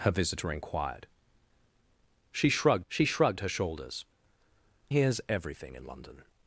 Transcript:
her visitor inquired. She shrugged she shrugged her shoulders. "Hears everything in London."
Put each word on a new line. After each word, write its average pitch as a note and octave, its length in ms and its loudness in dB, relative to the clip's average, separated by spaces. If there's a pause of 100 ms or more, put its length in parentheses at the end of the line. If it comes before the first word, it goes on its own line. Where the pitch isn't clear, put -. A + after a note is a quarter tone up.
her G#2 100 4
visitor E2+ 400 -2
inquired. D2 560 -6 (1200)
She - 160 2
shrugged B2+ 400 4
she - 160 0
shrugged B2+ 360 2
her G2 100 -4
shoulders. D#2 560 -4 (840)
"Hears C3+ 400 4
everything D#2+ 460 -4
in B1+ 100 -14
London." C2 380 -16 (240)